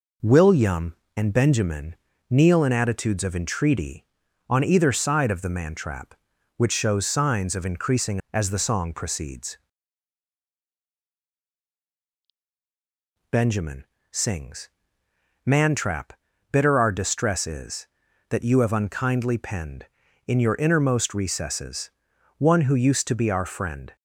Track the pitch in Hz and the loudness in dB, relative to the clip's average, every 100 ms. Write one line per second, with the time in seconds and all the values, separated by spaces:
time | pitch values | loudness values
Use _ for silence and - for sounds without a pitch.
0 | _ _ 110 143 196 170 104 85 82 - | _ _ 6 8 8 6 2 0 -6 -10
1 | _ - 107 113 143 123 90 76 78 - | _ -4 0 2 4 4 0 -4 -10 -16
2 | _ _ _ 127 165 170 139 120 120 113 | _ _ _ 4 6 6 2 2 0 -2
3 | 113 98 95 87 85 - 151 113 71 - | -2 -2 -2 -4 -6 -2 0 0 -4 -10
4 | _ _ _ _ - 127 135 180 160 117 | _ _ _ _ -2 0 4 4 4 2
5 | - 151 131 90 92 87 80 82 - 65 | -2 0 0 -2 -4 -6 -8 -10 -10 -10
6 | - - _ _ _ - 117 - 113 101 | -14 -20 _ _ _ -2 -2 0 0 0
7 | - - 147 110 95 92 92 87 - 127 | -2 -2 0 0 -2 -4 -6 -6 -2 -2
8 | - 98 _ 107 98 101 - 107 85 80 | -2 -6 _ -4 -2 -2 -2 -2 -2 -6
9 | 90 - 76 62 - - _ _ _ _ | -8 -8 -8 -10 -14 -16 _ _ _ _
10 | _ _ _ _ _ _ _ _ _ _ | _ _ _ _ _ _ _ _ _ _
11 | _ _ _ _ _ _ _ _ _ _ | _ _ _ _ _ _ _ _ _ _
12 | _ _ _ _ _ _ _ _ _ _ | _ _ _ _ _ _ _ _ _ _
13 | _ _ _ 120 120 101 78 67 - _ | _ _ _ 2 2 0 -4 -8 -16 _
14 | _ - - 87 64 - - _ _ _ | _ -4 -4 -4 -8 -16 -20 _ _ _
15 | _ _ _ _ - 143 151 143 101 76 | _ _ _ _ 0 2 2 0 -2 -6
16 | - - _ _ _ 139 143 135 113 98 | -10 -20 _ _ _ 2 4 4 2 0
17 | 92 - 113 90 87 73 60 - - _ | -4 -2 -2 -2 -4 -8 -10 -14 -16 _
18 | _ _ _ 110 117 127 113 107 104 - | _ _ _ -4 2 2 4 0 -2 -2
19 | 127 127 120 117 - 95 78 67 - _ | -2 0 -2 -4 -4 -8 -8 -12 -18 _
20 | _ _ - 123 117 107 156 165 139 123 | _ _ -2 2 2 2 2 2 2 0
21 | - 101 95 - 76 - 65 64 - _ | -2 -4 -4 -4 -6 -8 -8 -12 -14 _
22 | _ _ _ _ 147 170 135 131 131 135 | _ _ _ _ 2 4 4 4 2 2
23 | - 117 110 92 90 - 92 69 65 _ | -2 -2 0 0 -4 -6 -6 -6 -14 _